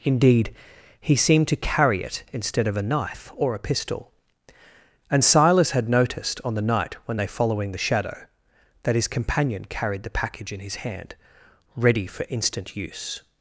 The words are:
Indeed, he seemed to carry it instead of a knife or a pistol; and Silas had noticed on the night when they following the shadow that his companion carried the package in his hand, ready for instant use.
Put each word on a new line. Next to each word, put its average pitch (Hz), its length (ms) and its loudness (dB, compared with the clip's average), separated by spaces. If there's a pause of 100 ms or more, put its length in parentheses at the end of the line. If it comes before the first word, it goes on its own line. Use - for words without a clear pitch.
Indeed, 123 500 4 (460)
he - 160 2
seemed 156 340 4
to 151 60 2
carry 123 480 0
it - 200 -10 (100)
instead 113 340 -2
of 101 100 -2
a 104 40 -2
knife 113 540 -6
or 131 200 -2
a 101 40 -12
pistol; - 520 -6 (1000)
and 139 140 4
Silas 165 460 6
had 117 180 -2
noticed 120 560 0
on 117 100 -4
the 107 60 -2
night 107 340 0 (120)
when 113 120 -4
they 101 100 -2
following 104 440 -2
the 92 60 -8
shadow - 480 -2 (580)
that 120 120 0
his 117 120 0
companion 120 580 -2
carried 101 380 -6
the 110 60 -10
package - 440 -6
in 98 80 -10
his 101 160 -10
hand, 95 380 -10 (600)
ready 113 320 4
for - 220 -8
instant - 480 -6
use. - 460 -10 (180)